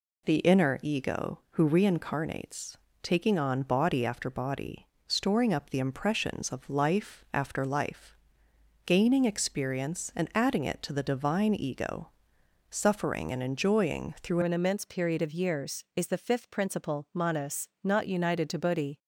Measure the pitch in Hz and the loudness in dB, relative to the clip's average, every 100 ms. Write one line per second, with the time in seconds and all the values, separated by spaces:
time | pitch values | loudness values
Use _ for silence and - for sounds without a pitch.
0 | _ _ - - - 190 151 127 151 143 | _ _ 0 4 6 6 6 0 -2 -4
1 | - - - - _ - 156 170 202 165 | -2 -4 -4 -8 _ 2 4 6 4 2
2 | - 143 156 - - - - - _ _ | -2 -4 -4 -6 -10 -14 -14 -16 _ _
3 | - 175 220 190 139 131 131 127 170 147 | -2 0 2 2 2 0 2 2 2 2
4 | 117 120 131 127 127 139 - - _ _ | -2 -4 -8 -6 -4 -4 -8 -12 _ _
5 | _ - 196 214 240 151 - 135 131 131 | _ -2 2 2 4 0 0 -2 -2 0
6 | 202 220 - - - 135 - 143 147 196 | -2 0 -4 -4 -8 -8 -4 0 2 2
7 | - - - - 139 - 135 147 123 - | -2 -20 -4 -4 -2 -4 -2 -2 -2 -8
8 | - - _ _ _ _ _ _ - 180 | -20 -20 _ _ _ _ _ _ 2 6
9 | 226 269 247 202 - - 135 131 135 180 | 6 6 4 0 -4 -2 -2 -2 -4 -6
10 | - - 160 214 254 240 127 - - 143 | -6 -4 0 2 2 2 -2 -6 -4 -4
11 | 139 135 143 175 214 208 131 - - - | -2 0 0 2 2 0 -2 -4 -6 -6
12 | 165 _ _ _ _ _ _ - 208 208 | -12 _ _ _ _ _ _ 0 2 2
13 | 156 - 78 127 127 135 190 220 170 143 | -2 -2 -4 -4 -4 0 2 4 2 -2
14 | 65 - - 170 175 175 180 202 - - | -6 -10 -2 0 0 0 0 -2 -6 -2
15 | 170 160 160 165 185 151 143 - - - | 0 0 -2 -2 -2 -2 -6 -10 -6 -6
16 | 175 180 - 240 - - 190 170 - 147 | -2 -4 -2 -2 -2 -4 -4 -4 -4 -6
17 | 151 175 170 156 143 - - _ 190 208 | -6 -2 0 -2 -4 -8 -10 _ 0 0
18 | - 180 170 170 160 170 175 170 143 151 | 0 -2 0 0 -2 0 0 0 -2 -6